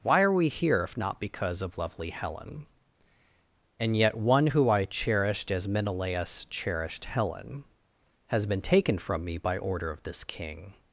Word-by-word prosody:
Why 190 - +6
are 195 0 +6
we 180 -4 +4
here 155 +3 +2
if - - -9
not - - -3
because 90 0 -4
of 95 -2 -7
lovely - - -6
Helen? - - -9 1.1
And 115 -1 +1
yet 110 0 +4
one 130 +7 +5
who 145 -4 +4
I 100 -2 +4
cherished 100 0 0
as 95 0 -1
Menelaus 95 -3 -1
cherished 80 0 -4
Helen 140 0 -4 0.6
has 105 -2 0
been 100 -2 -1
taken 180 - +4
from 80 0 -4
me 85 -1 -5
by 90 +1 -2
order 90 -4 -4
of 75 - -13
this - - +1
King! 85 +5 -10
100 Hz, 165 wpm, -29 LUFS, 90-120 Hz, 1.1 s, Why